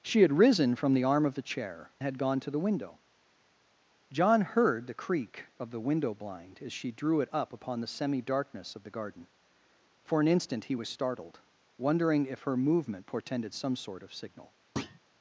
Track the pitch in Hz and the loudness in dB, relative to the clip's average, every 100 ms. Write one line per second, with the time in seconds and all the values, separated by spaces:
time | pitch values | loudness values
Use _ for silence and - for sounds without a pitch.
0 | - 220 175 143 247 190 127 123 139 135 | 2 6 6 8 8 8 4 4 4 4
1 | 127 147 151 131 - - 104 82 78 _ | 4 4 2 -2 -8 -8 -8 -10 -16 _
2 | 139 131 135 135 143 143 196 185 92 78 | -6 -2 -2 -2 -2 -2 0 -2 -4 -14
3 | _ _ _ _ _ _ _ _ _ _ | _ _ _ _ _ _ _ _ _ _
4 | _ 135 190 226 185 226 220 113 123 113 | _ 2 4 4 4 4 4 2 -6 -10
5 | - 175 107 - - _ 117 117 120 156 | -4 -4 -4 -12 -20 _ -10 -4 -2 0
6 | 135 104 104 90 87 92 131 - 127 113 | -2 -4 -10 -12 -16 -14 -12 -8 -10 -6
7 | 151 160 127 156 127 117 - 120 117 - | -2 0 0 -4 -4 -8 -6 -6 -6 -6
8 | 143 135 120 135 135 104 92 110 101 113 | -4 -2 -2 -4 -4 -12 -14 -16 -12 -10
9 | 104 90 85 _ _ _ _ _ _ _ | -10 -12 -20 _ _ _ _ _ _ _
10 | - 156 151 175 - 120 - 127 110 - | -2 2 4 4 2 -8 -4 -6 -6 -4
11 | 127 123 85 - _ _ _ - 131 165 | -4 -4 -12 -18 _ _ _ -4 0 2
12 | 165 151 135 127 139 127 135 170 131 95 | 4 2 0 -4 -2 0 2 2 0 -10
13 | - 117 - 123 110 - 139 123 - 92 | -6 -8 -4 -6 -6 -6 -4 -4 -6 -12
14 | 95 - - - - _ _ - - - | -14 -14 -14 -16 -20 _ _ -8 -8 -16
15 | _ _ | _ _